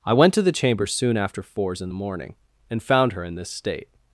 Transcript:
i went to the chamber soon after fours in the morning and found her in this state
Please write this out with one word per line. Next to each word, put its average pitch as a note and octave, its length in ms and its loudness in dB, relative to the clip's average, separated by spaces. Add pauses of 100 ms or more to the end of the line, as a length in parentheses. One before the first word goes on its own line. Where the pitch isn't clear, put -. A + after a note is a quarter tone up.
i G#2+ 100 0
went D#3 200 6
to G#3+ 80 2
the F#3 100 2
chamber A2+ 360 0
soon A#2+ 300 0
after G2 260 -4
fours F#2 380 -6
in F#2 80 -8
the F2+ 60 -8
morning F#2+ 420 -8 (340)
and A#2 120 -4
found C3 320 2
her F2+ 100 -8
in E2+ 120 -8
this F2 140 -10
state - 380 -6 (260)